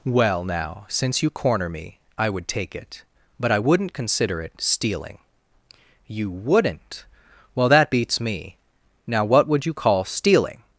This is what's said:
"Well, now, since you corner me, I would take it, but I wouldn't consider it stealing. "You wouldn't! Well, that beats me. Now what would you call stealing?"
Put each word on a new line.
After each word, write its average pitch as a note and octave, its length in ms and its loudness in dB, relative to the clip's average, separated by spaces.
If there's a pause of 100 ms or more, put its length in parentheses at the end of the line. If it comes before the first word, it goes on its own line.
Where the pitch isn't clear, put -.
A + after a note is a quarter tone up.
"Well, A2 400 2
now, F2 460 -6
since - 320 -2
you D#3 80 0
corner G#2 400 -2
me, F#2 300 -12 (180)
I A2 120 0
would F#2 180 -6
take - 280 -8
it, - 280 -14 (360)
but A#2+ 120 0
I G#2+ 80 2
wouldn't F3 360 2
consider G2+ 480 -2
it - 200 -12
stealing. - 560 -4 (880)
"You G#2 240 -4
wouldn't! A#2 760 -2 (480)
Well, B2 160 2
that D3 220 6
beats A#2+ 280 0
me. F#2 360 -8 (500)
Now A2 200 0
what C3+ 220 6
would D3 180 0
you D#3+ 80 -2
call G2 320 2
stealing?" - 560 2 (160)